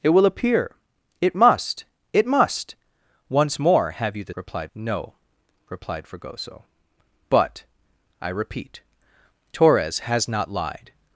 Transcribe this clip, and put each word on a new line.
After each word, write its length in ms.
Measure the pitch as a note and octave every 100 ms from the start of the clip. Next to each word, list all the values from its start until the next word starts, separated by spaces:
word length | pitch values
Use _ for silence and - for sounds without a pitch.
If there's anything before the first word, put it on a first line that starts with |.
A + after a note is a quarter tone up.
"It 60 | D3+
will 160 | F3
appear 500 | G3 - A#3+ A3+ G#2 _ _ _ _ _
it 140 | F3+
must! 500 | F3+ A#3 A#2 - - - _ _
it 140 | G3
must!" 500 | A#3 C#4 A3+ - - - _ _ _ _ _
"Once 300 | C3 D3+ -
more, 320 | D3+ E3 E2+
have 240 | - A2
you 80 | G#2
the 100 | F#2+ F2+
replied?" 360 | - F#2 D#2+
"No," 400 | G#2+ A2 F#2+ - _ _ _ _ _ _
replied 360 | G2+ - F2 -
Fragoso; 600 | F2 - - - - _ _ _ _ _ _ _
"but, 340 | B2 F2 - _ _ _ _ _ _
I 80 | F2
repeat, 540 | F#2+ G#2+ B2 - - _ _ _ _ _ _ _
Torres 460 | - D#3+ A#2+ D#2+ -
has 280 | - A#2 A#2
not 220 | G#2+ E2
lied. 420 | G2 D#2+ - - _ _